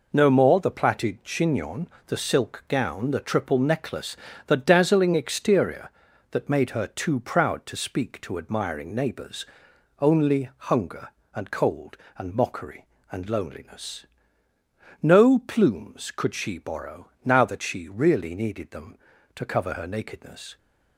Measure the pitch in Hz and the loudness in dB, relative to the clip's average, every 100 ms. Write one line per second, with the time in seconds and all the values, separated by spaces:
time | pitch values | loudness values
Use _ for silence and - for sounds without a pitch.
0 | _ 143 147 131 131 185 127 - 131 107 | _ 4 6 8 6 6 0 0 0 0
1 | 110 95 - - 165 120 73 104 170 - | -4 -6 -12 -2 0 0 -4 -8 -10 -14
2 | _ 127 - 147 107 - _ 139 101 80 | _ -6 0 0 0 -10 _ -2 -2 -4
3 | 127 123 - 147 - 135 139 160 - 78 | -4 -4 -2 -2 0 0 2 -2 -4 -10
4 | - - - - - 139 151 175 180 202 | -10 -14 -18 -20 -2 0 4 4 6 4
5 | 180 160 - - - 190 101 71 - _ | 4 0 -2 -4 2 2 2 -4 -16 _
6 | _ _ _ 131 - 143 127 120 95 - | _ _ _ -6 -2 0 0 -2 -6 -4
7 | - 131 - 175 139 78 - 101 - - | -2 -2 0 0 0 -2 -8 -10 -6 -6
8 | 110 - - 90 80 110 95 76 80 107 | -6 -10 -8 -8 -4 -4 -4 -6 -6 -4
9 | 139 - - - - _ _ _ _ _ | -4 -6 -14 -14 -16 _ _ _ _ _
10 | 143 160 147 139 123 _ - 139 92 - | 4 4 4 0 -2 _ 0 0 0 -10
11 | - _ _ - 101 - 131 76 73 - | -18 _ _ -12 -10 -2 -2 -2 -16 -20
12 | - - 95 107 - - 73 - _ _ | -20 -12 -6 -2 -2 -4 -14 -16 _ _
13 | _ 95 95 110 82 65 - - - - | _ -10 -4 -4 -6 -12 -20 -16 -14 -14
14 | _ _ _ _ _ _ _ _ - - | _ _ _ _ _ _ _ _ -20 -4
15 | 151 185 247 262 - - 180 95 107 - | 6 8 8 4 0 4 4 2 -10 -16
16 | - - 135 - - 85 - 78 71 80 | -14 -4 -4 -4 -8 -8 -8 -8 -10 -16
17 | - _ 131 127 107 101 - 95 82 98 | -20 _ 2 4 4 -2 -8 -10 -12 0
18 | 160 131 82 87 110 95 - - 95 - | 2 2 -2 -6 -6 -6 -14 -14 -16 -20
19 | _ _ _ - 127 120 92 - 87 107 | _ _ _ -12 -4 -2 -2 -8 -6 -8
20 | - 98 - - - - _ _ _ | -8 -16 -18 -18 -20 -20 _ _ _